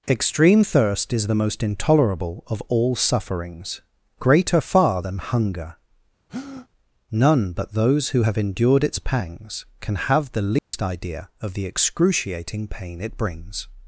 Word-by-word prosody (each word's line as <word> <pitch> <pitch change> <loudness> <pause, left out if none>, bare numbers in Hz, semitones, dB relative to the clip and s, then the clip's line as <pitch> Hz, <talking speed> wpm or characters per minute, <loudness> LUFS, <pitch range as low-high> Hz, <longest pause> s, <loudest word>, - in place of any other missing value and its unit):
Extreme 160 - +5
thirst 105 - +1
is 110 -3 0
the 110 - 0
most 110 +3 -1
intolerable 105 - +1
of 110 -2 -5
all 120 +1 +1
sufferings 90 -7 -2 0.4
greater 165 +4 +4
far 185 - +3
than 95 +1 -7
hunger. 95 -7 -4 1.3
None 120 - +3
but 105 - -7
those 130 +6 +2
who 125 -4 +2
have 110 -1 0
endured 120 +8 +2
its 150 - -1
pangs, 110 -3 -6
can 105 - -5
have 135 +7 0
the 110 - -2
least 100 +2 -3
idea 90 -1 -6
of 105 -4 -7
the 100 -1 -5
excruciating 105 - 0
pain 90 -4 -12
it 110 +3 -8
brings. 90 -3 -6
105 Hz, 140 wpm, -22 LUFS, 95-125 Hz, 1.3 s, Extreme